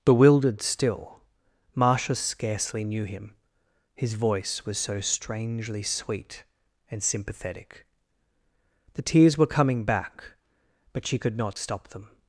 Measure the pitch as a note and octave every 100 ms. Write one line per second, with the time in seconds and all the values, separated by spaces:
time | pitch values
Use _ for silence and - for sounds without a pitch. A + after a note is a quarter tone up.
0 | - A#2+ C#3 C#3+ C3 G#2 - - B2+ F#2+
1 | - - _ _ _ _ _ - B2 B2+
2 | - B2 - - A2+ G#2 - A2 G#2+ G#2+
3 | G2 F#2+ G2+ _ _ _ _ _ _ -
4 | A#2+ G#2+ A2+ G2+ - - - G2+ - G2+
5 | - - - A2 A2+ A#2 A2 G#2 G2+ -
6 | - G2+ - - - _ _ _ _ A2
7 | - G#2+ G2+ - F#2 F#2 - - _ _
8 | _ _ _ _ _ _ _ _ _ -
9 | - D#3+ D#3+ D3 D3+ D3 C3+ B2 G#2+ G#2+
10 | - - - _ _ _ _ _ _ B2+
11 | - C3 B2 A2 G#2+ - - G2+ - F#2+
12 | G#2 _